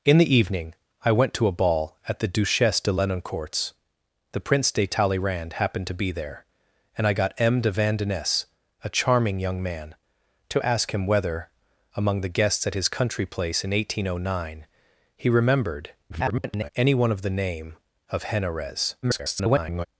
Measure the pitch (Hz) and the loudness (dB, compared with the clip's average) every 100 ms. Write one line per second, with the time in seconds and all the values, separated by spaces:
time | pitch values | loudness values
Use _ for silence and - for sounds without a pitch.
0 | - 156 160 127 90 92 80 - _ _ | 8 6 8 6 4 -2 -6 -14 _ _
1 | 120 110 131 - 107 90 92 80 78 _ | 2 4 2 2 0 4 2 2 -2 _
2 | - 107 101 107 101 - 117 - - 92 | -8 -4 -2 0 0 2 2 2 0 0
3 | 98 92 - 90 78 - - _ _ _ | 0 -2 -6 -8 -6 -6 -8 _ _ _
4 | _ _ _ 101 - 139 131 - 98 - | _ _ _ -8 0 2 2 0 0 2
5 | 101 95 98 90 80 - 104 104 90 92 | 2 2 -2 -4 -8 -2 -2 -2 -6 -4
6 | 98 85 73 - _ _ _ _ _ - | -4 -4 -8 -12 _ _ _ _ _ -2
7 | 107 104 98 - 117 123 110 95 107 107 | 0 2 -2 2 2 2 0 0 0 0
8 | 101 90 76 - - _ _ _ - - | -2 -2 -2 -4 -6 _ _ _ -6 -2
9 | - 123 113 95 92 92 90 82 78 - | 2 2 2 -2 -2 -2 -4 -6 -10 -18
10 | _ _ _ _ _ 139 127 117 - 101 | _ _ _ _ _ -2 0 -2 -2 -2
11 | 95 104 90 82 - _ _ _ _ - | 2 2 2 -6 -8 _ _ _ _ -2
12 | 104 101 95 87 104 - 104 95 87 - | 0 0 -2 2 2 0 -2 -2 -4 -2
13 | 123 - 95 - 85 85 95 101 107 - | -2 -2 -4 -2 -2 -2 -2 -2 -2 -4
14 | 95 90 92 92 80 78 76 _ _ _ | -2 -2 -2 -4 -6 -12 -18 _ _ _
15 | _ _ 123 117 117 139 95 73 85 _ | _ _ 2 4 4 2 0 -6 -12 _
16 | _ 80 131 104 120 104 - - 127 131 | _ -4 -2 -2 -4 -6 -6 0 2 4
17 | 120 101 98 95 95 82 80 80 _ _ | 2 0 -2 -2 -2 -4 -10 -16 _ _
18 | _ 90 - 107 92 80 69 - - - | _ -6 -2 -2 -2 -4 -6 -6 -6 -2
19 | 127 - 73 - 101 135 80 87 90 | -4 -2 -6 -2 0 0 0 -6 -6